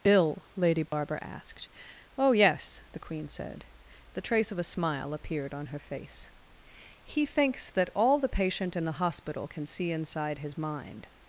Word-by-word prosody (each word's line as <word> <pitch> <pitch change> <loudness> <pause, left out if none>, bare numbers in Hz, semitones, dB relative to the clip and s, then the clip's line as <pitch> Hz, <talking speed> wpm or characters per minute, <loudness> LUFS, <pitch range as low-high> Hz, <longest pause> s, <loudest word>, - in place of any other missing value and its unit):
"Ill?" 190 -7 +6
Lady 165 -4 +3
Barbara 150 -1 -3
asked. - - -11 0.5
"Oh, 270 0 +6
yes," 210 -5 +5
the 160 - -10
Queen 155 -2 -8
said. - - -9 0.5
The - - -5
trace 220 -2 +2
of 195 - -5
a - - +1
smile 155 -5 -1
appeared 150 -2 -5
on 145 +1 -7
her 145 +1 -8
face. - - -9 0.7
"He 300 -1 0
thinks 280 -3 +1
that 185 -1 +2
all 255 +8 +6
the 265 -2 +1
patient 185 -1 0
in 170 -2 -1
the 160 - -2
hospital 155 -3 -2
can 150 0 -8
see 170 +2 -2
inside 155 -2 -3
his 145 -1 -8
mind." 150 -4 -7
165 Hz, 170 wpm, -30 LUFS, 150-200 Hz, 0.7 s, Ill